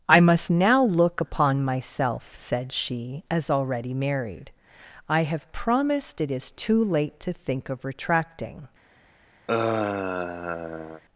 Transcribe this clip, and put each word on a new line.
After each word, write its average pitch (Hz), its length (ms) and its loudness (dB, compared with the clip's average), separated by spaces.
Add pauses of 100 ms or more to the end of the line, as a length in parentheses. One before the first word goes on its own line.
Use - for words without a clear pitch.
'I 170 120 10
must 170 280 6
now 202 340 4
look 175 380 2
upon 139 440 2
myself,' 131 680 -2
said 127 380 -6
she, 123 580 -6
'as 165 200 -2
already 131 420 0
married: 135 580 -4 (600)
I 160 140 4
have 151 280 -4
promised 285 720 0
it 147 100 0
is - 220 -6
too 226 320 2
late 156 360 0
to 180 120 -4
think 135 380 -6
of 131 120 -6
retracting. 147 880 -4 (2500)